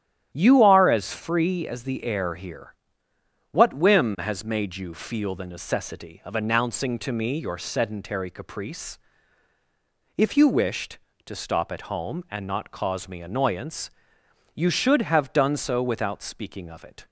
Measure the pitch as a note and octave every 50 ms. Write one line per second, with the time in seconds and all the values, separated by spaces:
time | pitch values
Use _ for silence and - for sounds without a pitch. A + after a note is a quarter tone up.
0 | _ _ _ _ _ _ _ C3+ F3 A#3+ C#4 C4+ A3 G3+ G3 F#3+ F#3 D#3+ A#2+ G#2+
1 | - - - - - - E3+ E3+ D#3+ F3+ F#3 F3+ F3+ - A#2 B2 A#2 C3+ C3 -
2 | - A#2+ G#2+ G2 F#2 F2 E2 E2+ F#2+ F2+ D#2+ C#2 - - _ _ _ _ _ _
3 | _ _ _ _ _ _ _ _ _ _ - D3+ A3 G#3 B2+ C#3 D#3+ G3 G#3 F3+
4 | C3 A2+ G2+ F2+ F2+ G#2 G#2 F#2 - A2 A2 G#2+ G#2 G2 E2+ F#2 F#2+ F2 E2 -
5 | - - A#2+ A2 G#2 G2 F#2+ F2 F#2 F2+ F2 E2 - - C3 G2+ - - F#2+ D#2
6 | F2 E2 E2 - _ F#2 G2+ A2 G#2+ A2 A#2 A#2 B2 A#2+ - - C3+ B2+ A#2+ A2+
7 | - C#3 A#2+ A2+ A2 A#2 C#3 D#3+ C#3+ G2 F2 F2+ - - - C3+ A#2 G#2 G#2+ G#2
8 | F#2+ - G#2+ G2 F#2 F2+ _ - F#2+ - - G#2+ G2 A#2+ E3+ - - - - _
9 | _ _ _ _ _ _ _ _ _ _ _ _ _ _ _ _ _ _ _ _
10 | _ _ _ - G#3+ G#3 - C#4+ D4+ C#4 F3 B2 G2+ F#2 - - - - - -
11 | _ _ _ _ _ - G#2 - - - G2+ E2+ E2+ - F2+ E2+ - - G#2 F2
12 | E2 F#2+ C3 F3 F3 _ - G#2 G2 F#2+ G2 G#2 - - - - G#2+ F#2+ F#2+ F#2
13 | - F#2 F#2 F2 E2+ E2+ G2+ C3 C3+ A#2+ F#2 F2 A#2+ D#3+ - - - - _ _
14 | _ _ _ _ _ _ _ _ _ _ _ - E3 F3+ - - - B3+ C#4+ C4+
15 | A3 C#3+ E3 D#3 C#3 - _ D3+ C3+ C#3+ D3 C#3 - - B2 B2 B2+ B2 A#2 G#2+
16 | A2+ G2+ G2+ - - - - - A2 F#2 - G2+ F2+ E2 E2 D#2+ - - _ -
17 | - _